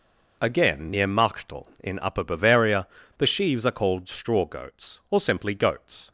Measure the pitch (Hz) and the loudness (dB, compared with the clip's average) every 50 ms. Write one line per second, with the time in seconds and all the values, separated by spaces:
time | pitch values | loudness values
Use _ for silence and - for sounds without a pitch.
0 | _ _ _ _ _ _ _ _ - 120 120 170 165 107 76 69 80 80 98 101 | _ _ _ _ _ _ _ _ -4 -2 2 2 2 2 2 -2 -6 -4 0 0
1 | 98 98 98 107 113 101 - - - - - 69 - - - _ - 95 92 - | 0 2 4 2 2 2 0 -6 -14 -12 -14 -14 -14 -16 -20 _ -8 -8 -8 -4
2 | - 95 - - 85 67 87 80 95 110 120 120 113 107 104 98 95 _ - - | -6 -4 -4 -4 -4 -4 -4 2 4 4 6 6 4 4 2 0 -2 _ -18 -20
3 | - _ _ - 143 123 - - 202 175 135 117 107 123 - - 107 95 92 92 | -20 _ _ -2 0 0 0 0 0 0 0 0 -2 -4 -2 0 0 0 0 0
4 | 92 - - - - - 117 101 85 78 - 65 62 67 _ _ - - - - | -4 -10 -14 -10 -2 0 2 2 0 0 -6 -12 -14 -14 _ _ -16 -16 -16 -18
5 | _ _ 202 202 - - 104 87 - 104 101 98 117 101 71 - _ - - - | _ _ 0 0 2 2 -2 -2 -2 -6 -2 2 0 0 0 -2 _ -16 -18 -18
6 | - - | -16 -20